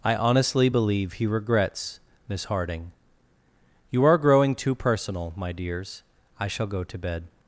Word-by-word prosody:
I 115 - +2
honestly 130 +3 +4
believe 105 -7 0
he 110 +4 -2
regrets 110 -2 -1 0.3
Miss 95 -4 -6
Harding. 90 -4 -5 1.0
You 125 +1 +2
are 160 +4 +8
growing 140 -3 +5
too 135 +1 -2
personal, 95 -9 -2
my 90 -2 -6
dears. 90 +1 -8 0.4
I 100 - -3
shall 110 +3 -3
go 95 -2 -5
to - - -11
bed." 85 -1 -7
100 Hz, 150 wpm, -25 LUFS, 90-125 Hz, 1.0 s, are